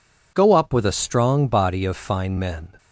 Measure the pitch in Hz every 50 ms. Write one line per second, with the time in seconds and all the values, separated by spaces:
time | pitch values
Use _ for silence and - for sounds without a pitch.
0 | _ _ _ _ _ _ _ - 196 214 196 131 - _ - 120 101 101 - -
1 | - - - 123 120 127 135 147 143 120 110 104 95 92 90 95 95 92 90 -
2 | - - 104 92 92 95 95 95 92 90 85 80 82 - _ _ _ _